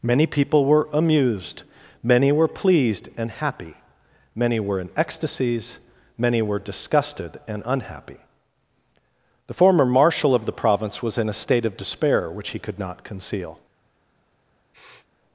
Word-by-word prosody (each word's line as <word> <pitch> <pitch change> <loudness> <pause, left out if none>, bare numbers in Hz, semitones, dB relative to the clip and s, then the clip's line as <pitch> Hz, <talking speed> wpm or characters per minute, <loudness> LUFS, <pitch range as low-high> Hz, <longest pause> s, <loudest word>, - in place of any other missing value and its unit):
Many 120 +6 +3
people 145 -2 +2
were 150 +2 +4
amused, 150 - +1 0.4
many 125 +3 +4
were 160 +2 +4
pleased 150 - +1
and 115 0 -5
happy, 115 - -6 0.6
many 120 0 0
were 100 -2 -2
in 90 -1 -9
ecstasies, 120 -4 -2 0.4
many 120 -1 +1
were 105 -2 -1
disgusted - - -2
and 105 -1 -7
unhappy. 130 0 -6 1.3
The - - -11
former 180 -5 +5
marshal 135 +2 +4
of 115 -3 +1
the - - -4
province 105 0 -1
was 115 -1 -3
in 110 -2 0
a 105 - -3
state 120 +1 +1
of 105 - -3
despair, - - -1
which - - -8
he - - -7
could 105 -1 -9
not 90 -2 -8
conceal. 95 -3 -7
120 Hz, 135 wpm, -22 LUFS, 105-145 Hz, 1.3 s, former